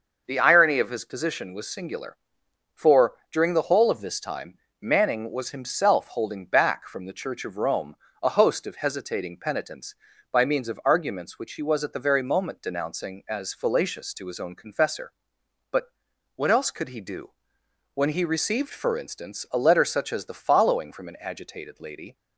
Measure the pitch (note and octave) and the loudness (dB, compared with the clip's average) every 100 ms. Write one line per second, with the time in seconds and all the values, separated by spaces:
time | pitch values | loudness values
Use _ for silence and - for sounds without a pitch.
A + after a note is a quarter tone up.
0 | _ _ - C3 C3 E3+ E3 C#3 G#2+ A#2+ | _ _ -6 2 8 8 8 4 0 -2
1 | - B2 D#3 - F#2+ F#2 - - F2+ D#2 | -8 -4 -4 -4 -8 -8 -8 -10 -8 -8
2 | C2 _ _ _ _ _ _ _ D#3+ C3+ | -10 _ _ _ _ _ _ _ 8 8
3 | A#2+ - _ D#3 E3+ E3+ - F#3+ A3+ B2 | 8 2 _ 0 2 2 4 6 6 2
4 | G2 - - C#2+ D2 _ _ _ G#2+ D#3+ | -4 -8 -8 -8 -10 _ _ _ 0 2
5 | G3+ A2 A2+ B2+ B2 C#3 B2 - G3+ B2 | 2 -2 -4 -6 -8 -10 -10 0 2 2
6 | - - G#2+ G2+ F2+ C3 D#3 - - G#2+ | 0 -4 -4 -4 2 2 4 -2 -8 -12
7 | F#2 - C3+ B2 A#2 F#2+ B2 A2+ D2 - | -10 -8 -8 -8 -8 -2 0 0 -4 -16
8 | _ _ C3 F#3+ G#3 - G#2 - C#3+ C#3 | _ _ 0 4 4 2 -10 -4 -4 -4
9 | - G#2+ F2 F2 D#3 B2+ - C#2+ - _ | -6 -6 -6 -8 -6 -6 -8 -14 -16 _
10 | _ _ _ A#2+ C3+ D3 A#2 G2+ C3+ E3+ | _ _ _ 0 2 0 -2 -2 2 2
11 | D3+ F#2+ E2+ - A#2 - D3 D3+ C#3+ C3+ | 0 -8 -10 -12 -12 -6 -2 0 -2 -2
12 | C#3 C#3 B2+ E3 F3+ - F#2+ F2 E2 - | 0 0 2 -2 -2 -6 -6 -4 -6 -8
13 | G2+ F#2+ - G2+ F#2+ - A#2+ B2 F3+ - | -10 -12 -8 -6 -6 -4 0 0 0 -6
14 | - - F#2 F2+ F2+ F2+ G#2+ - D#3 - | -12 -10 -10 -8 -10 -10 -12 0 0 0
15 | - _ _ _ _ _ _ B2+ - _ | -12 _ _ _ _ _ _ -4 -4 _
16 | _ _ _ - D3 A#3 C#4 - C#3+ B2 | _ _ _ -4 2 2 0 -6 -8 -8
17 | F#2+ F2+ - _ _ _ _ _ _ - | -8 -10 -10 _ _ _ _ _ _ -2
18 | F#3 D#3 E3 D#3+ - A#3 C#4+ - C3 D#2+ | 0 0 -2 -2 0 -2 -2 -2 -2 -2
19 | C#2+ - F2 - - B2+ C3+ F3 C#3 D3 | -6 -12 -12 -12 -4 2 4 4 2 -2
20 | - A2 - - - D3+ A3 G#2 D2+ - | -4 -8 -8 -8 2 4 4 2 -4 -12
21 | F2 E2+ G2 F2+ F2+ F2+ D2 D2 D#2+ D2+ | -14 -10 -12 -10 -12 -12 -14 -12 -14 -12
22 | F#2 _ _ | -16 _ _